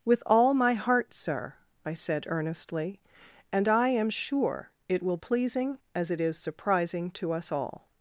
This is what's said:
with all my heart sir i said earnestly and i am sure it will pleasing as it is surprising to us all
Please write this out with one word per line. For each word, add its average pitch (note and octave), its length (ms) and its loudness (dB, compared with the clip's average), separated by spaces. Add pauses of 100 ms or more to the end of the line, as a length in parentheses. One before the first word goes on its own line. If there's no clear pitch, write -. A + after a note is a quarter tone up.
with A#3 220 4
all A#3+ 300 6
my B3 180 4
heart A#3+ 400 0
sir C3+ 440 -6 (280)
i D#3 80 -4
said D#3 340 -4
earnestly D#3+ 720 -4 (520)
and G3+ 180 2
i A#3 200 4
am A3+ 200 2
sure F#3+ 640 -2 (180)
it F3+ 140 0
will F3+ 140 0
pleasing B3+ 600 -2 (140)
as E3+ 160 -2
it E3+ 120 -2
is E3 180 0
surprising F3 800 -2
to E3 140 -4
us E3 180 -6
all - 380 -6 (120)